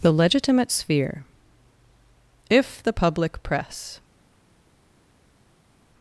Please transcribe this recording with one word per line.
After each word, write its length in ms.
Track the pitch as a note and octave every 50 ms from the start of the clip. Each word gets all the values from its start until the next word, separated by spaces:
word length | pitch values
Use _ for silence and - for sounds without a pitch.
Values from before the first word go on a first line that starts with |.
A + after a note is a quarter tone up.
THE 100 | - E3+
LEGITIMATE 600 | D#3+ D#3 E3 F3 - C#4 - - C4 B3+ B3 -
SPHERE 540 | - - - - D#3 C#3+ C3 - - C#3+ C3+ _ _ _ _ _ _ _ _ _ _ _ _ _ _ _ _ _ _ _ _ _ _ _ _ _
If 340 | G#3+ C4 C4 - - - -
THE 80 | A3+
PUBLIC 500 | A3+ - F#3 E3+ D#3 E3+ E3 D#3+ - - _
PRESS. 560 | - D3 C#3 D3+ - - - - - - - _ _ _ _ _ _ _ _ _ _ _ _ _ _ _ _ _ _ _ _ _ _ _ _ _ _ _ _ _ _ _ _ _ _ _ _ _ _ _ _